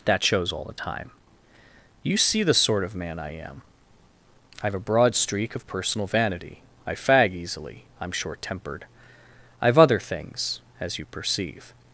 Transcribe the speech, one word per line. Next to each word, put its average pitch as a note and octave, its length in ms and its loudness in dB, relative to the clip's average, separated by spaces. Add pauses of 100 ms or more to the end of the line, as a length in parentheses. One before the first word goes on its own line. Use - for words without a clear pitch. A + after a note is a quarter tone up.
That G2 180 2
shows F#2 280 2
all - 160 -8
the - 140 -14
time. - 300 -8 (920)
You F#3+ 140 0
see - 260 2
the D#3 100 4
sort G2+ 300 2
of F2+ 120 -6
man E2 240 -6
I D2+ 140 -8
am. D#2 280 -14 (1000)
I've G#2 100 0
a F#2+ 60 -4
broad A2+ 360 4
streak - 400 -2
of - 120 -10
personal G2 400 -4
vanity. G#2 500 -2 (300)
I E2 60 -4
fag A#2+ 400 6
easily. E2+ 500 -10 (180)
I'm F2+ 100 -6
short - 300 -6
tempered. - 440 -8 (760)
I've A#2+ 160 4
other C#3 220 8
things, - 600 -8 (200)
as F2 180 -6
you D#2 80 -10
perceive. - 640 -6 (220)